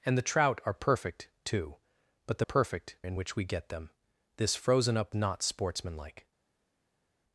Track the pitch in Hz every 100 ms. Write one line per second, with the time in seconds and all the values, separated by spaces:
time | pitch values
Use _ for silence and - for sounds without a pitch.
0 | - 127 - 160 143 117 - - - 127
1 | 92 - - _ - 104 76 - _ _
2 | _ _ - 110 - 139 120 87 - -
3 | 92 92 92 - 95 90 - 82 80 _
4 | _ _ _ - 107 - - 127 120 113
5 | 104 107 104 90 - - 92 - 90 78
6 | 76 - _ _ _ _ _ _ _ _
7 | _ _ _